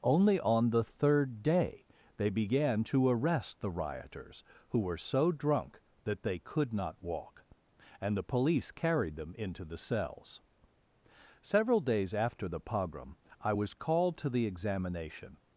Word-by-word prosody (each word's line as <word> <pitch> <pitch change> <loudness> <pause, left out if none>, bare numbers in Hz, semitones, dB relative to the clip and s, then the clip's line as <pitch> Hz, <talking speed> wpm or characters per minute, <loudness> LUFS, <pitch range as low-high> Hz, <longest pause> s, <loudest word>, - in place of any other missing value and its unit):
Only 195 +3 +6
on 115 -1 +4
the 115 0 +4
third 140 -2 +2
day 170 +5 +2 0.3
they 105 0 +1
began 110 +3 +2
to 130 +2 +4
arrest 135 +6 +1
the 100 - -3
rioters, 90 -1 -8 0.3
who 120 - +2
were 90 -5 -2
so 135 - +2
drunk 145 -3 -1 0.2
that - - -4
they 90 - -2
could 145 - -2
not 95 -6 -4
walk, - - -8 0.6
and 100 +1 -1
the 95 - -2
police 135 +4 +1
carried 160 - 0
them 80 +3 -9
into 95 -4 -7
the 85 0 -10
cells. - - -5 1.0
Several 220 +2 +4
days 105 -6 0
after 110 -2 -1
the 85 -2 -6
pogrom 80 - -5 0.2
I 105 - +1
was 105 0 -1
called 170 +1 +1
to 145 - -2
the 120 -2 +1
examination. 90 -5 -5
115 Hz, 150 wpm, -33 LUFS, 95-145 Hz, 1.0 s, Only